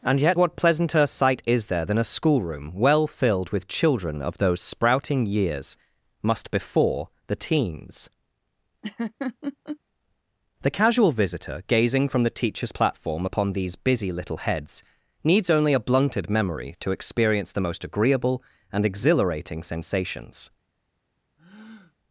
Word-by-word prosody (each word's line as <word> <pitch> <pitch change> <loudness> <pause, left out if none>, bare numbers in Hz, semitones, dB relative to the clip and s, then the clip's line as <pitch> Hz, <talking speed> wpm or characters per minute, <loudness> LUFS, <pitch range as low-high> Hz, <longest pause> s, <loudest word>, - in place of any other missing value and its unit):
And 135 +2 +2
yet 170 +5 +3
what 175 -1 +2
pleasanter 170 -3 +3
sight 130 -2 +3
is 120 -3 +1
there 85 -3 -2
than 105 +4 -1
a 115 - +2
schoolroom 85 - +1
well 145 +8 +4
filled 110 - -1
with 100 -2 -4
children 90 - 0
of - - -6
those 90 -2 +2
sprouting 130 +1 +2
years 95 -9 0 0.5
must - - 0
before - - 0 0.2
the - - -2
'teens? 120 - -1 2.5
The - - +1
casual 220 -2 +4
visitor, 105 - -3
gazing 120 +4 +3
from 125 -2 +1
the 115 - -2
teacher's - - -2
platform 80 +4 -2
upon 100 +1 -1
these 95 -2 -4
busy 115 -8 0
little 90 +1 -7
heads, 75 -1 -3 0.4
needs 180 +3 +3
only 150 -2 +4
a 130 - +3
blunted 130 -3 0
memory 95 -6 -2
to 95 - -3
experience 105 -2 +1
the - - -3
most 85 -3 -3
agreeable 125 +3 0 0.3
and 105 +1 0
exhilarating 95 - +1
sensations. 85 +3 -2
115 Hz, 130 wpm, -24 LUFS, 95-140 Hz, 2.5 s, well